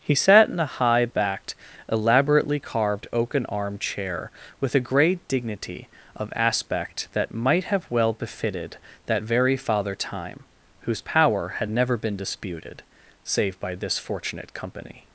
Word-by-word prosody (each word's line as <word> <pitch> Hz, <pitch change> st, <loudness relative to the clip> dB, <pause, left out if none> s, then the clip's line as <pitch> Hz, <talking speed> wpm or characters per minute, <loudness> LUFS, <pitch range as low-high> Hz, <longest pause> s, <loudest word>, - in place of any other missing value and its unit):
He 145 Hz, -, +2 dB
sat 205 Hz, +9 st, +9 dB
in -, -, -5 dB
a 165 Hz, -, +2 dB
high 120 Hz, -3 st, +3 dB
backed, 100 Hz, -4 st, -2 dB, 0.4 s
elaborately 140 Hz, +7 st, +4 dB
carved 105 Hz, -5 st, -2 dB
oaken 120 Hz, +2 st, 0 dB
arm 100 Hz, 0 st, -4 dB
chair 95 Hz, -4 st, -4 dB, 0.3 s
with 135 Hz, 0 st, -2 dB
a -, -, +7 dB
great 145 Hz, +8 st, +3 dB
dignity 115 Hz, -6 st, -5 dB, 0.3 s
of 105 Hz, 0 st, -7 dB
aspect 115 Hz, 0 st, -1 dB
that -, -, -2 dB
might 130 Hz, +11 st, +2 dB
have 200 Hz, -3 st, -1 dB
well 115 Hz, -2 st, +2 dB
befitted 110 Hz, -, -6 dB, 0.3 s
that 110 Hz, -2 st, 0 dB
very 125 Hz, +4 st, +2 dB
Father 105 Hz, -6 st, -1 dB
Time -, -, -7 dB, 0.4 s
whose -, -, -3 dB
power -, -, +2 dB
had 105 Hz, -, -2 dB
never 125 Hz, +2 st, +1 dB
been 105 Hz, -1 st, -3 dB
disputed 95 Hz, -3 st, -8 dB, 0.4 s
save 95 Hz, -2 st, -1 dB
by 90 Hz, -, -5 dB
this 90 Hz, -, -2 dB
fortunate -, -, -7 dB
company. -, -, -11 dB
115 Hz, 145 wpm, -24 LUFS, 105-135 Hz, 0.4 s, sat